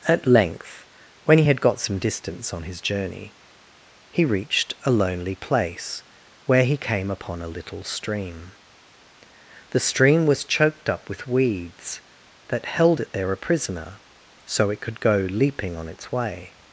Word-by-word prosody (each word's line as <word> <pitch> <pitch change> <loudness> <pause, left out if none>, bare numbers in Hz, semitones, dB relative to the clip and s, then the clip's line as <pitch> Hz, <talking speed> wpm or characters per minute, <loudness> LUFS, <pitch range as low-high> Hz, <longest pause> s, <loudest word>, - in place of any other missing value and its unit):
At 165 +1 +3
length, 115 -10 +3 0.4
when 155 +1 +8
he 160 - +7
had 145 -3 +4
got 125 - +3
some 100 -2 -2
distance - - -4
on 85 - -8
his 85 +1 -10
journey, 100 -2 -5 0.7
he 175 - +3
reached 105 -8 0
a 135 - +2
lonely 95 -5 0
place - - -3 0.4
where 130 0 +6
he 145 +4 +1
came 100 -9 -3
upon 85 -3 -8
a 85 - -8
little 80 - -11
Stream. 95 -4 -6 1.2
The - - +2
Stream 150 +5 +5
was 145 -2 +3
choked 155 0 +2
up - - -3
with - - -10
weeds, 115 -10 -1 0.5
that - - -4
held 165 -1 +4
it - - -6
there 95 0 -2
a 95 - -2
prisoner, 95 - -3 0.5
so 105 -2 +2
it 105 - -5
could 115 0 -8
go 100 -4 +3
leaping 105 -5 -1
on 80 0 -9
its 80 - -14
way. - - -5
105 Hz, 160 wpm, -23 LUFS, 95-135 Hz, 1.2 s, when